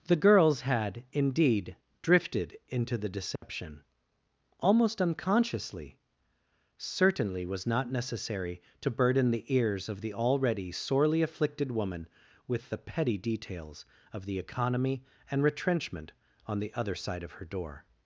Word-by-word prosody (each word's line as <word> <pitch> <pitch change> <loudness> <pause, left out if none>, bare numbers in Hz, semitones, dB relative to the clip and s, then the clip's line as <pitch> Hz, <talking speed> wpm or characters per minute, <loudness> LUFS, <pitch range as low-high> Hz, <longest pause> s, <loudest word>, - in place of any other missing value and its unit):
The 175 - +6
girls 165 -6 +7
had, 120 -4 -1
indeed, 140 -5 +2 0.3
drifted 180 - +3
into 120 0 -1
the 105 -1 -4
deception 85 -6 -7 0.8
almost 220 +1 +4
unconsciously, 190 +7 0 0.8
certainly 100 - +1
was 95 0 -5
not 120 +2 0
necessary 105 -8 -4 0.2
to 140 - -1
burden 125 +1 +4
the 115 -1 -1
ears 110 -7 +1
of 100 -2 -6
the 110 -1 -5
already 115 -5 +1
sorely 150 - +2
afflicted 150 -3 -1
woman 95 -8 -4 0.4
with 120 0 -3
the - - -4
petty 140 -11 -2
details 95 -7 -6 0.3
of 95 - -9
the 100 -1 -3
economy 125 +5 -1 0.3
and 140 0 +1
retrenchment 150 - 0 0.3
on 105 -2 -3
the 105 +1 -5
other 115 -5 -2
side 90 0 -6
of 85 - -11
her 95 - -12
door. 80 -5 -8
120 Hz, 135 wpm, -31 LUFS, 100-145 Hz, 0.8 s, girls